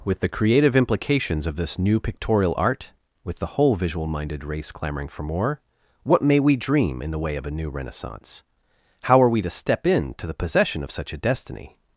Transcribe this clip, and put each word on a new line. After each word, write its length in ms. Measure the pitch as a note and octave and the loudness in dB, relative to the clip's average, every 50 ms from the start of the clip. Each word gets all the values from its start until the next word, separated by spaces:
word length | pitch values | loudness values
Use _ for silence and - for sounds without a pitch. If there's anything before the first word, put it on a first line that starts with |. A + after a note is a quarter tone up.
| - | -2
With 180 | G2+ F#2+ - | -2 -2 0
the 80 | - F#2 | -2 -4
creative 460 | - - G#2+ G#2+ A#2 C#3 D3 C#3 A#2+ | 0 0 2 4 4 6 4 6 4
implications 680 | C3 B2+ - A2+ - - - C#3+ C#3 - - E2 D#2 C#2+ | 4 4 4 0 -2 0 0 0 0 0 -2 -2 -2 -2
of 120 | E2 D2+ | -4 -2
this 200 | D#2 E2+ D2+ - | -2 -4 -2 -2
new 220 | - F#2 G2+ G#2+ A2 | 0 2 2 2 2
pictorial 560 | - - - _ - - A2+ G#2 G2 F2 - | 0 -2 -6 _ -2 0 2 2 2 2 0
art, 360 | - F2+ A2+ C3 _ - - _ _ _ _ _ _ _ | 0 0 0 0 _ -10 -20 _ _ _ _ _ _ _
with 140 | F#2 F2 - | -10 -6 -6
the 180 | F#2 E2+ - | -8 -6 0
whole 180 | - D3 C#3+ A2 | 2 4 4 4
visual 320 | E2 F2+ E2 D#2+ E2+ D#2+ | 2 0 -2 -2 -4 -4
minded 380 | D#2 D#2 D2+ D2+ D2 D#2 D2 D2 | -4 -4 -4 -4 -6 -6 -8 -6
race 260 | D2 D#2 D#2 D2+ - | -6 -6 -6 -8 -10
clamoring 380 | - - - D2 D2 C#2+ C#2+ C#2+ | -10 -8 -6 -6 -4 -6 -8 -8
for 140 | - - D#2 | -8 -8 -6
more, 360 | D2+ D#2+ F2 G#2 C3+ D3+ _ _ _ _ _ _ _ _ _ _ | -4 -2 -2 -2 -2 -4 _ _ _ _ _ _ _ _ _ _
what 180 | B2 E3 - | 2 2 4
may 180 | - D3 C#3+ C#3+ | 6 4 4 6
we 160 | C3+ D3 C#3+ | 6 4 2
dream 460 | B2 - - C#3 D3+ A#2 D2+ C2 B1 | 2 0 0 2 2 2 0 -2 -4
in 100 | C2 D#2+ | -6 -6
the 80 | D#2+ D#2 | -4 -4
way 160 | D#2+ D#2 D2 | -4 -4 -4
of 100 | C#2+ C2+ | -4 -6
a 60 | D2 | -6
new 180 | D2+ D#2 D#2+ D2+ | -6 -4 -6 -6
renaissance? 760 | C2+ C#2 C2+ A#1+ - - - B1 G#1+ G#1 _ - - - _ _ _ _ _ _ _ _ _ _ _ _ | -6 -8 -8 -8 -10 -10 -10 -10 -12 -14 _ -14 -14 -14 _ _ _ _ _ _ _ _ _ _ _ _
How 200 | - - B2+ C3 | 2 6 6 8
are 60 | B2+ | 8
we 140 | A#2+ A#2 A2+ | 6 4 2
to 80 | F2 F2 | -2 -2
step 360 | - - - - A#2+ - - | -6 -4 -2 -2 -2 0 2
in 280 | E3+ F#3 C3 D2 C2 - | 2 2 2 0 -2 -8
to 120 | - - | -8 -8
the 80 | E2 D#2+ | -8 -4
possession 500 | - F2 E2 - F2+ - - - E2 | -4 -4 0 2 2 0 2 -2 -6
of 100 | C#2+ C#2 | -6 -6
such 200 | - - D#2 - | -6 -8 -8 -8
a 60 | - D2 | -8 -4
destiny? 600 | - A2+ C3 - - - - G#1 - - _ _ _ _ _ | -2 -2 -2 -2 -6 -10 -12 -14 -14 -18 _ _ _ _ _